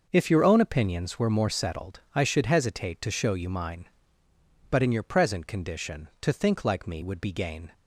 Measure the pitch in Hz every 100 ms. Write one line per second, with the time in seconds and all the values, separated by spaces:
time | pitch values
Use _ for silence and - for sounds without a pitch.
0 | _ 180 - 160 160 226 220 - 101 87
1 | 90 - 113 107 110 - 98 82 - -
2 | _ - 143 151 123 170 123 - 92 85
3 | 120 - 117 95 87 92 82 85 85 _
4 | _ _ _ _ _ _ - 135 127 113
5 | - 185 156 98 80 101 90 85 - 76
6 | 80 _ - - 202 196 117 95 - 80
7 | 90 95 104 90 87 80 80 _